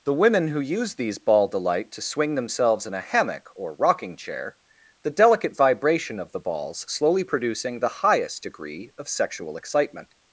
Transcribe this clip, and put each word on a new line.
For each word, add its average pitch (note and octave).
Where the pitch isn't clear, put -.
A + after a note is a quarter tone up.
The C#3+
women F#3
who D3+
use F#3
these G#2+
ball G#2
delight F#2
to -
swing D3+
themselves A#2
in G2
a F#2+
hammock A2+
or E2+
rocking G#2+
chair, C#2+
the D3+
delicate A3
vibration C3+
of E2+
the F#2
balls D#2+
slowly F3
producing A#2+
the A#2
highest C#3+
degree E2
of -
sexual E2
excitement. -